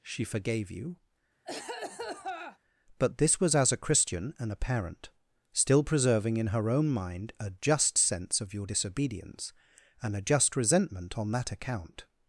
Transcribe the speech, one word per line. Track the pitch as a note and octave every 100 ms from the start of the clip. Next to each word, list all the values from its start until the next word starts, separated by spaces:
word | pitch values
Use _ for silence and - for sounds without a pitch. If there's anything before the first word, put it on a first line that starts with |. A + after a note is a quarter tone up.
She | - -
forgave | A2 A2 G2 A2+ F#2+
you; | F2 C#3+ F3 _ _ _ _ - D4 - A#4+ G#4 - A4+ - G4 F4 E4 - _ _ _ -
but | B2+ -
this | D#3 -
was | F3+
as | D3 B2+
a | B2
Christian | - D3+ - F2 G#2 -
and | A#2
a | G#2
parent; | - B2 F2 E2+ - _ _ _ _
still | - - C#3
preserving | D3 D3+ B2 A2 A2+ A2+
in | A2
her | A2+ G#2+
own | C3+ D#3
mind | A#2+ F2+ F2 G#2+ -
a | G#2 F#2
just | C3+ D3 - -
sense | - F2+ F2+ -
of | G2+
your | G#2
disobedience, | G2+ G#2 G#2 F#2+ C#3 F#2+ - - - - _ - _ _
and | A#2 G2+
a |
just | G2 C#3+ - C3+
resentment | A#2 F3 - F#2+ F2+ -
on | G#2+
that | A#2+ B2
account. | - - A#2 E2 - - _